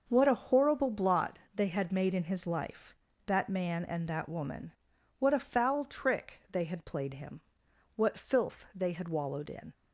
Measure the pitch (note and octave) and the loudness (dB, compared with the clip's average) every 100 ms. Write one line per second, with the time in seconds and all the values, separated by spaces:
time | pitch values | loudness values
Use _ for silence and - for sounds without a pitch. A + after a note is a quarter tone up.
0 | _ A#3+ C#4 A#3+ - B3+ C#4+ D4 C4+ G3+ | _ 4 6 4 4 6 6 2 0 2
1 | F#3+ F3 - - - G3+ G3+ F3+ F3+ F#3+ | 2 2 0 -8 -10 -2 0 0 0 0
2 | F#3+ F#3 E3 F#3 F3 D#3+ - - - - | 0 0 -2 -4 -2 -4 -4 -10 -20 -20
3 | _ _ - F#3+ - F#3+ F3 E3+ F3 E3+ | _ _ 0 0 0 -2 -2 -2 -4 -4
4 | E3 D#3+ - E3 D3 D3 E3 _ _ _ | -2 -4 -4 -6 -6 -6 -12 _ _ _
5 | _ _ C4+ C#4 - B3 A#3+ C#4+ C#4+ - | _ _ 2 2 0 0 2 0 -4 -2
6 | C4 G#3+ - - _ F3+ D#3+ F3 - D#3 | 0 0 -4 -20 _ -4 -4 -6 -6 -6
7 | C#3 C3+ C#3 D#3 _ _ _ _ _ - | -6 -8 -12 -14 _ _ _ _ _ -2
8 | A3 - - B3+ G3 - - F#3 F3+ E3+ | -2 -2 2 2 2 -6 -18 -4 -2 -2
9 | E3+ D#3+ C#3+ C#3+ D3 - - - _ | -2 -2 -2 -6 -8 -10 -14 -20 _